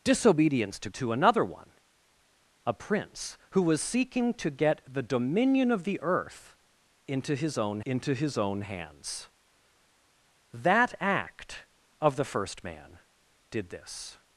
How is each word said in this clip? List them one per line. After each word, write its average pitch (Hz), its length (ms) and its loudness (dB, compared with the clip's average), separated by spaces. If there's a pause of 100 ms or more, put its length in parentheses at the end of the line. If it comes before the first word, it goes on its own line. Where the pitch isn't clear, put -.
Disobedience 156 760 4
to - 120 -8
To 117 200 -4
another 185 320 4
one, - 280 -8 (920)
a 120 80 0
prince - 640 -6 (160)
who 190 120 4
was 160 180 2
seeking 247 520 0
to 160 180 -4
get 151 360 2
the 135 140 -4
dominion 233 680 2
of 196 100 0
the 185 180 -4
earth - 560 -4 (520)
into 139 260 -2
his 139 240 -4
own 104 280 -2
into 131 280 -2
his 131 260 -2
own 101 240 0
hands. 85 720 -10 (1200)
That 185 460 4
act - 680 -4 (340)
of 151 140 4
the 139 100 -2
first - 380 -4
man 80 380 -14 (500)
did 98 200 -6
this. - 500 -14 (160)